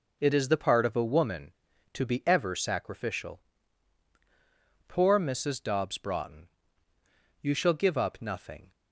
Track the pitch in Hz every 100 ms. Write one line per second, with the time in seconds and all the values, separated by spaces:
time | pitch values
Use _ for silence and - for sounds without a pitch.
0 | _ _ 147 143 131 156 - 120 117 120
1 | 117 147 131 85 71 _ _ _ _ -
2 | 123 123 - 175 104 90 - 92 - 98
3 | 117 - 90 82 _ _ _ _ _ _
4 | _ _ _ _ _ _ _ _ _ -
5 | 185 202 160 127 147 131 - 101 98 -
6 | 98 87 73 76 85 _ _ _ _ _
7 | _ _ _ _ 139 143 175 160 190 139
8 | 98 - 110 92 - 76 - _ _